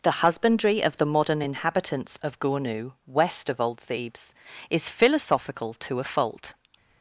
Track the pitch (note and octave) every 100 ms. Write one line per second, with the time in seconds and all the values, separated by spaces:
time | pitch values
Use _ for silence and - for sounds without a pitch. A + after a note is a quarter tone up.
0 | F3 - E3+ E3 A#3 A3+ G#3 G#3+ D3+ -
1 | D3 D3+ D3+ D3+ C#3+ C#3 E3+ F#3 - C#3
2 | - - D3+ - C#3 C#3 C3 A2 B2 -
3 | - C3 F3 - - - A#2 A#2 - B2
4 | A#2+ - - - - - - E3 - -
5 | A#3+ D4+ - C#3 - - A2+ A2+ - B2+
6 | C3 - A#2 - - - _ _ _ _